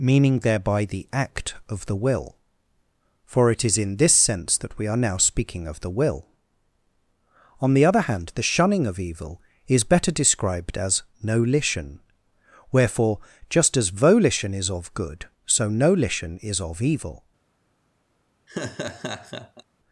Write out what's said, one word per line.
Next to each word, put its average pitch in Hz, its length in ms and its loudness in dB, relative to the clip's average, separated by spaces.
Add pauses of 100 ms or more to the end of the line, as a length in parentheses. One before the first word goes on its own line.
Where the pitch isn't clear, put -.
meaning 135 380 4
thereby 104 440 0
the 98 300 -8
act - 400 -6 (160)
of 101 160 -8
the 104 100 -4
will; 104 400 -2 (880)
for 120 280 4
it 117 160 0
is 101 100 2
in 101 220 -2
this 156 160 4
sense - 420 0
that - 220 -10
we 107 80 -4
are 107 100 -2
now 107 220 0
speaking - 500 -2
of 76 120 -12
the 92 100 -6
will. 98 360 -2 (1300)
On 131 140 4
the 139 100 8
other 196 160 4
hand, 92 340 -4
the 120 80 -4
shunning 180 440 2
of 92 120 -4
evil 82 440 -10 (260)
is 127 240 2
better 175 180 4
described 92 680 -4
as 95 240 -2 (200)
"nolition": 113 800 -2 (720)
wherefore, 113 480 2 (300)
just - 260 2
as 110 140 0
volition 123 640 4
is 95 160 -4
of 87 240 -6
good, 76 320 -8 (180)
so - 240 0
nolition 110 720 0
is 104 240 -6
of 82 180 -8
evil. 131 460 -4 (2750)